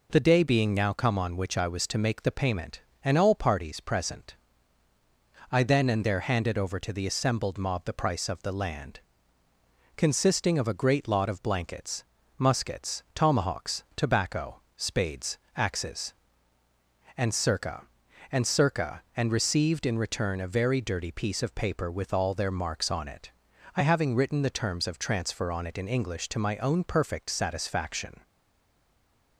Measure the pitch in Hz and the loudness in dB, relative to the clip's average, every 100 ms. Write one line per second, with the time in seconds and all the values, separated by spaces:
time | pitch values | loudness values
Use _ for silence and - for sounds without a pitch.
0 | _ 156 147 170 160 117 107 101 101 98 | _ 4 6 6 6 4 4 2 2 2
1 | 123 98 90 87 92 95 90 87 - 110 | 2 2 -2 -2 -2 0 -2 -2 -4 0
2 | 107 - 135 - 139 98 - - _ _ | 0 0 -4 0 0 0 -6 -14 _ _
3 | 135 143 202 214 135 98 82 - - 101 | 0 4 6 4 2 2 -2 -10 -4 -2
4 | - - - - _ _ _ _ _ _ | -2 -10 -16 -20 _ _ _ _ _ _
5 | _ _ _ - - 127 120 139 131 110 | _ _ _ -20 -2 2 4 4 4 2
6 | 107 92 - 120 113 104 95 95 - 98 | 2 0 2 0 2 0 -2 -4 -4 -4
7 | 95 - 135 117 98 92 95 90 - - | -4 -2 0 0 -2 -2 -2 -2 -4 -4
8 | - 85 - 92 98 95 92 76 71 - | -4 -2 -6 -6 -4 -4 -4 -6 -12 -18
9 | _ _ _ _ _ _ _ _ _ - | _ _ _ _ _ _ _ _ _ 0
10 | 160 - 190 - 180 165 113 92 131 143 | 2 4 2 4 2 2 0 2 2 2
11 | 117 101 95 95 110 95 85 76 - - | 2 2 2 -2 -2 -2 -2 -10 -10 -10
12 | - _ _ - 131 127 - - - - | -12 _ _ 0 2 2 -2 -8 -8 -10
13 | _ - 156 127 90 - - - _ - | _ 2 4 4 0 -4 -6 -8 _ -4
14 | 135 113 92 85 71 - _ _ - - | 2 2 0 -6 -8 -14 _ _ -4 -2
15 | 85 69 - - _ - 104 - - - | -2 -4 -8 -10 _ -4 -4 -2 -8 -8
16 | - _ _ _ _ _ _ _ _ _ | -10 _ _ _ _ _ _ _ _ _
17 | - - 117 - - 95 85 - - _ | -16 -2 -2 2 0 0 -2 -10 -16 _
18 | _ - - 135 113 - 143 - 78 87 | _ -20 -4 -2 0 4 2 2 -4 -6
19 | _ - 117 113 - 151 151 160 131 113 | _ -2 0 2 2 2 2 0 0 -2
20 | 110 - 104 95 92 113 123 135 110 92 | -2 -2 -2 -2 -2 0 2 0 -2 -4
21 | 85 - 110 92 120 - 107 85 87 90 | -4 -4 -4 -2 -4 -2 -4 -2 -6 -4
22 | 95 95 95 95 98 92 87 80 - 87 | -2 0 0 0 -2 -2 -4 -4 -4 -4
23 | 73 - - _ _ _ - - 156 165 | -6 -12 -20 _ _ _ -6 0 2 4
24 | 147 117 139 147 135 - 107 87 90 87 | 2 2 2 0 0 -2 -4 -2 -4 -4
25 | - 104 85 - 90 85 85 95 92 127 | -2 -2 -2 -4 -4 -2 -4 -6 -2 -2
26 | 90 85 - 117 104 104 127 170 175 165 | -2 -6 -4 -2 -2 0 0 0 0 0
27 | - 82 - - 92 80 - 92 80 - | 0 -4 -6 -4 -2 -4 -4 -4 -4 -8
28 | - - _ _ _ _ _ _ _ _ | -10 -16 _ _ _ _ _ _ _ _
29 | _ _ _ | _ _ _